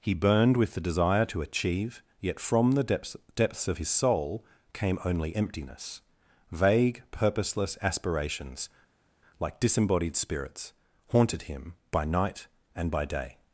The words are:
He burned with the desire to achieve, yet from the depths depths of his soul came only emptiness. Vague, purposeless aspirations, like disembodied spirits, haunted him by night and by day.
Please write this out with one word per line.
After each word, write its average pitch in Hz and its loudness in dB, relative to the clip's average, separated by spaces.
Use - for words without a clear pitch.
He 98 0
burned 107 6
with 117 2
the - -4
desire 90 2
to 80 -4
achieve, 95 -4
yet 90 -4
from 120 4
the 135 2
depths - -2
depths - 0
of 90 -2
his 80 -6
soul 98 0
came 92 0
only 82 -2
emptiness. 78 -6
Vague, 110 4
purposeless 104 -2
aspirations, 73 -4
like - -6
disembodied 95 2
spirits, - -8
haunted 120 2
him 73 -12
by 78 0
night 87 -2
and 85 -2
by 76 -2
day. 69 -8